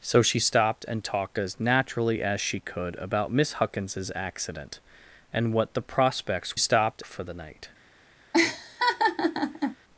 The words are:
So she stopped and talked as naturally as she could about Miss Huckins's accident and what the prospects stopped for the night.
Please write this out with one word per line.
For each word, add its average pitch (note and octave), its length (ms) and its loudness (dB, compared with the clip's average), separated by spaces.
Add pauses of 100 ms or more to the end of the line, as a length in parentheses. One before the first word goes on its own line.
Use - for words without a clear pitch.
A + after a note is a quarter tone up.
So - 200 4
she - 180 2
stopped A2 480 4
and - 160 -6
talked - 340 -4
as F#2+ 220 -4
naturally A#2 640 2
as G2+ 180 -2
she - 180 -4
could F2+ 400 -6
about G#2 320 -2
Miss C#3+ 220 2
Huckins's G2 640 -2
accident F2 640 -8 (540)
and A#2 200 2
what A2 200 2
the A#2 80 0
prospects - 800 0
stopped A2 460 4
for - 220 -10
the F2 100 -8
night. D#2+ 340 -14 (2250)